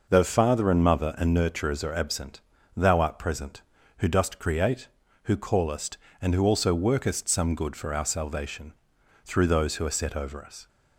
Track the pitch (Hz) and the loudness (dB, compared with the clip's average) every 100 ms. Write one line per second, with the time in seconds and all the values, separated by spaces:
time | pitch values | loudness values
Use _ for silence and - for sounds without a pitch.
0 | _ 92 87 - 117 123 98 87 85 78 | _ 4 4 2 4 4 4 4 4 4
1 | 78 - 85 85 85 - 76 73 78 80 | 0 -2 2 2 0 -2 -4 -4 -6 -4
2 | 76 - 69 - _ _ _ - 92 87 | -6 -6 -10 -18 _ _ _ 0 4 4
3 | 78 - 85 73 69 - _ _ _ _ | 2 -2 -6 -6 -8 -14 _ _ _ _
4 | 90 95 - - 90 78 101 127 - _ | 0 2 0 -4 -4 0 0 -2 -10 _
5 | _ _ - 101 - 101 80 73 - - | _ _ -4 -4 0 0 0 -6 -10 -14
6 | - _ 90 90 98 107 98 87 101 131 | -20 _ 0 2 2 2 0 0 0 0
7 | 104 85 - - 82 80 76 - 76 76 | -2 -6 -4 -2 -2 -2 -4 -6 -6 -4
8 | 78 - 76 76 71 - 76 _ _ _ | -4 -6 -6 -6 -8 -12 -16 _ _ _
9 | _ _ - - 87 80 76 - 78 - | _ _ -4 2 4 4 2 -2 -4 -4
10 | 71 73 71 71 - - - _ _ | -4 -6 -8 -10 -16 -20 -20 _ _